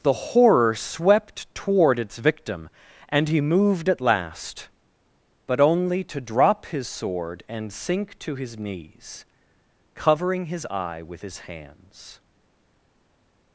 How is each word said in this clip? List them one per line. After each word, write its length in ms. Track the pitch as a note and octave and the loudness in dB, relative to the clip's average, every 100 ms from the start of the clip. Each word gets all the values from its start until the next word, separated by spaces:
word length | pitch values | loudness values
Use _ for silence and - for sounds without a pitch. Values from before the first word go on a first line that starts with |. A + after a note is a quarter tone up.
The 100 | D3 | 2
horror 600 | B2+ - A#3+ A#3+ C#3+ A#2 | 0 2 6 6 6 4
swept 800 | A2 - - F3 G#3+ - - - | 0 -8 0 4 4 2 -20 -16
toward 460 | - - G3 D#3 A#2+ | -10 -2 4 4 2
its 180 | A2 - | -4 0
victim 520 | B2+ - - F2 D#2 _ - - - | 0 0 -8 -8 -10 _ -20 -20 -2
and 200 | D3 D3+ | 0 2
he 120 | D#3 | 0
moved 480 | C#3+ F3+ G#3 F#3 D#3+ | 2 2 2 2 0
at 120 | F3+ | 0
last, 680 | B2+ G2+ E2+ - - - - _ _ _ _ _ _ _ | 2 2 0 -10 -14 -16 -20 _ _ _ _ _ _ _
but 140 | - B2+ | -4 4
only 440 | D3 E3+ F3+ F3+ | 4 4 0 -2
to 160 | F3+ C#3+ | -4 -10
drop 440 | A2+ A2 D#3 G#3 - | -4 4 4 2 -4
his 200 | D3 B2 | -8 -6
sword 560 | - G#2+ F2+ E2+ F2+ - | -6 -4 -4 -4 -8 -10
and 240 | A2+ A2 | -8 -8
sink 480 | - - F#3 G3+ - | -8 -4 -4 -4 -10
to 160 | - C3+ | -10 -8
his 220 | B2+ A2+ | -8 -8
knees, 680 | G#2 F#2 D#2 _ - - _ _ _ _ _ _ _ | -8 -8 -12 _ -20 -20 _ _ _ _ _ _ _
covering 520 | - - D3+ F3+ F#3 E3 | -2 2 2 0 -4 -6
his 200 | E3+ C3+ | -8 -6
eye 320 | G2 F2 E2 | -6 -6 -8
with 220 | E2 F2 | -12 -12
his 180 | G2 - | -12 -14
hands. 800 | - E2 C#2+ D2+ F2+ - - - _ _ _ _ _ _ _ _ _ _ _ _ _ | -14 -14 -14 -20 _ -20 -20 -20 _ _ _ _ _ _ _ _ _ _ _ _ _